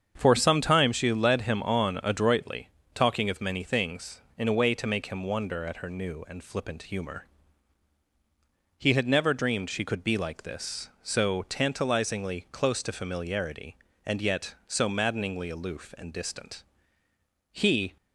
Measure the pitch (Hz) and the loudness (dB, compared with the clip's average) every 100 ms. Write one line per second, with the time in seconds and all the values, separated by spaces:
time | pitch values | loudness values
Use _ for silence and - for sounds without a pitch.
0 | _ - 135 117 - 156 143 160 131 120 | _ 4 6 8 6 4 4 6 4 4
1 | 123 110 113 127 117 104 - 117 104 90 | 0 4 4 4 2 -2 2 2 2 0
2 | - 104 107 120 - - - _ _ - | -2 2 4 2 -2 -12 -12 _ _ 2
3 | 120 117 104 92 98 92 90 120 87 90 | 2 2 -2 -2 -2 -4 0 0 0 -6
4 | - - _ - 113 110 120 117 110 104 | -14 -16 _ -4 0 4 2 2 -2 -4
5 | - 95 95 107 101 87 82 85 90 92 | -4 -6 -2 -2 -2 -4 -6 -8 -8 -6
6 | 92 78 - 90 - 98 - 82 - 95 | -6 -8 -10 -14 -8 -8 -6 -12 -8 -8
7 | 78 69 - _ _ _ _ _ _ _ | -6 -12 -14 _ _ _ _ _ _ _
8 | _ _ _ _ _ _ _ _ 139 131 | _ _ _ _ _ _ _ _ 4 4
9 | 123 139 156 135 123 110 92 - 104 95 | 4 4 4 0 0 0 -2 -6 -4 -2
10 | 113 110 82 78 - 78 - - - _ | 0 0 -2 -6 -10 -10 -8 -8 -12 _
11 | - - 104 95 92 - 139 131 135 117 | -4 0 2 0 -4 0 0 0 0 2
12 | 110 104 98 90 - - 135 120 - - | 0 -2 -4 -6 -8 -2 0 0 -6 -6
13 | 90 90 85 101 85 76 - - _ _ | -6 -4 -2 -2 -4 -8 -16 -18 _ _
14 | - 104 104 95 - - _ - 113 101 | -6 -2 0 -2 -4 -16 _ -2 0 2
15 | 113 113 98 90 87 82 90 78 - - | 0 0 -4 -4 -6 -6 -6 -8 -12 -14
16 | 90 85 - - - - _ _ _ _ | -10 -8 -8 -10 -14 -18 _ _ _ _
17 | _ _ _ _ _ - 208 127 95 _ | _ _ _ _ _ 0 2 2 -2 _
18 | _ | _